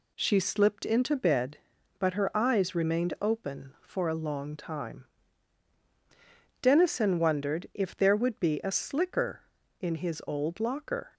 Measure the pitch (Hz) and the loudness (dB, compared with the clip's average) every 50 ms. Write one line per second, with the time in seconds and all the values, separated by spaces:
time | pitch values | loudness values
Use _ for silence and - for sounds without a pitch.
0 | _ _ _ - - - 208 196 - - - - 202 208 208 _ - - 220 240 | _ _ _ -6 -2 2 2 2 2 0 2 2 2 2 2 _ -4 0 0 0
1 | 247 - 294 262 - 175 143 123 123 135 147 - _ _ _ _ _ _ _ _ | 2 0 -2 2 2 2 2 2 0 -4 -8 -16 _ _ _ _ _ _ _ _
2 | 185 185 180 196 202 - - 214 226 262 254 214 185 - - 170 160 160 165 170 | -2 -2 0 0 -2 0 0 0 0 2 2 2 0 0 0 0 0 0 0 0
3 | 170 175 - - - 214 226 - _ 143 139 143 139 135 - _ _ - - 196 | 0 -2 -2 -2 -2 -2 -2 -2 _ -8 -8 -8 -12 -16 -20 _ _ -8 -4 -2
4 | 180 165 160 160 156 151 147 139 139 147 151 - - - 160 147 127 113 120 120 | -2 -2 -2 -2 -4 -4 -4 -4 -6 -8 -10 -10 -8 -8 -6 -6 -6 -8 -10 -14
5 | 123 _ _ _ _ _ _ _ _ _ _ _ _ _ _ _ _ _ _ _ | -18 _ _ _ _ _ _ _ _ _ _ _ _ _ _ _ _ _ _ _
6 | _ _ - _ _ - - _ _ _ _ _ - 254 277 311 359 320 - - | _ _ -20 _ _ -20 -20 _ _ _ _ _ 4 6 6 6 6 4 2 0
7 | 220 202 180 170 165 160 151 147 143 143 151 175 - - _ - 190 - - - | 0 2 2 4 2 2 2 2 -2 -2 -2 -4 -6 -10 _ -4 -4 -4 0 2
8 | 190 196 202 208 240 254 214 _ - 160 151 - - 196 196 - - - - 277 | 4 4 4 4 2 -2 0 _ 0 0 0 0 -2 -4 -4 -4 -6 -4 -2 -2
9 | 370 359 - 170 127 104 - - _ _ _ _ _ _ _ _ - 170 165 143 | -2 0 0 -2 -2 -2 -4 -12 _ _ _ _ _ _ _ _ -4 -4 -2 -2
10 | 175 175 160 - - - 151 143 147 160 175 - 220 233 262 294 _ - - 92 | -2 -4 -4 -4 -6 -6 -2 -2 -2 -2 -2 -2 -4 -4 -4 -6 _ -4 -6 -6
11 | - - _ | -6 -10 _